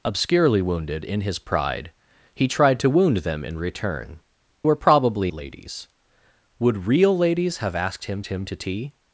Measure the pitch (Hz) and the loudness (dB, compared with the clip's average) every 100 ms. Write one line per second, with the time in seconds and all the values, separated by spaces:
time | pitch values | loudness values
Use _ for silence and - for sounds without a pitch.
0 | 113 101 - 175 160 104 90 85 76 78 | -4 -4 0 4 4 4 2 -2 -4 -6
1 | - 104 101 90 - 82 69 64 - _ | -4 -4 -4 -6 -2 -2 0 -4 -8 _
2 | _ _ _ - 131 - 143 127 139 156 | _ _ _ -2 -2 4 4 4 2 4
3 | 190 101 82 78 65 80 90 - 104 73 | 4 2 -2 -4 -6 -6 -6 -4 -6 -6
4 | 64 78 _ _ _ _ 151 151 - 147 | -10 -16 _ _ _ _ 0 2 6 6
5 | 127 104 92 78 71 - - - - _ | 4 0 -4 -4 -12 -14 -16 -16 -18 _
6 | _ _ _ _ _ _ 120 104 92 143 | _ _ _ _ _ _ 0 0 2 4
7 | 196 185 170 170 175 - 104 85 92 - | 4 4 2 2 -2 -2 -4 -2 -4 -6
8 | - 98 98 92 95 92 - 98 139 _ | -8 -8 -6 -6 -6 -6 -6 -6 -8 _
9 | _ | _